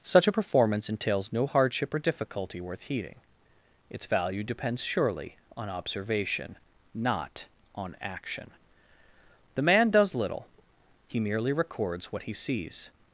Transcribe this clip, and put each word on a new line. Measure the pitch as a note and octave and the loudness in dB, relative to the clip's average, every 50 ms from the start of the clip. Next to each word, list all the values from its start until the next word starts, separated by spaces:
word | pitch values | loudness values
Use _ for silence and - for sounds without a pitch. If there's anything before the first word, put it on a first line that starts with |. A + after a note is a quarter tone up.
| - | -2
Such | - - F#3 F3 | 8 8 8 8
a | G#3 | 8
performance | G3+ A3 G3 - - C3+ A#2 G#2+ G#2 G#2 - - | 2 0 -4 2 4 4 6 6 2 0 -2 -4
entails | A2 - - A2+ G2+ G2 F#2+ - | -4 -2 0 0 0 0 -2 -2
no | - A#2 C3 | 0 -2 -2
hardship | C#3 - C#3 C3 B2+ - - C#3+ - - | 2 4 4 4 4 2 -2 -4 -2 -4
or | D3+ | -2
difficulty | - E3+ D#3 - A2 - - G2+ F#2+ - - F2+ | 0 -2 -2 -2 -8 -6 -6 -6 -6 -6 -8 -10
worth | F2+ F2+ F2+ - - | -8 -8 -10 -10 -6
heeding. | - C#3+ A#2+ F2 - - - _ _ _ _ _ _ _ _ _ _ _ _ _ _ | -4 -4 -4 -4 -6 -14 -20 _ _ _ _ _ _ _ _ _ _ _ _ _ _
Its | - - - | -8 -8 -2
value | - A2 F#2 F2 F#2 F#2+ G2+ G#2 | 0 0 0 2 0 -2 -4 -4
depends | A2+ A#2+ - - B2 A#2+ B2 | -6 -6 -4 -4 -4 -4 -4
surely | - - - - D#3+ - F2+ D2+ - - - _ _ _ - | -4 -2 0 0 0 0 0 -4 -10 -12 -14 _ _ _ -12
on | B2 A2 G2+ | -10 -8 -6
observation, | F#2 F2+ F2 - - G2+ G2 G#2+ A2 G#2 G2+ - - - C#2 - F#2+ - _ _ _ _ _ _ - | -6 -6 -6 -6 -6 -6 -4 -2 -2 -2 0 -2 -2 -4 -4 -10 -14 -18 _ _ _ _ _ _ -8
not | A#2 A2+ B2+ A2 E2+ C#2 - _ - - - _ _ _ _ - | -2 -2 0 0 -2 -4 -8 _ -16 -16 -16 _ _ _ _ -10
on | G#2+ F#2+ F#2 - - | -10 -8 -8 -10 -10
action. | - G2 F#2 F2+ - - - - - - - - _ _ _ _ _ _ - _ - - - - - - - _ _ _ _ | -10 -10 -10 -10 -10 -10 -10 -10 -10 -14 -20 -20 _ _ _ _ _ _ -20 _ -20 -20 -20 -20 -20 -20 -20 _ _ _ _
The | C3+ | 2
man | C#3 E3 F#3 G#3+ A#3 A3+ | 4 6 6 6 6 6
does | G3 G#3+ G#3 F#3+ - | 6 6 6 6 2
little; | B2 G#2 F2 - - - - - - _ _ _ _ _ _ _ _ _ | 0 0 0 -2 -6 -10 -14 -20 -20 _ _ _ _ _ _ _ _ _
he | _ - A#2+ | _ -2 0
merely | G#2+ G#2 G#2 A2 A2+ C3 | 0 2 0 0 0 0
records | C#3+ D#3 E3 - - - G#2+ F2+ E2+ F#2 - - | 0 0 -2 -2 -2 -2 -2 -2 -2 -4 -6 -6
what | - G2 - | -8 -8 -6
he | - G#2 | -4 -2
sees. | - - - C3 G#2+ E2+ - - - - - _ _ - _ | -2 0 0 0 -2 -2 -4 -4 -6 -6 -6 _ _ -20 _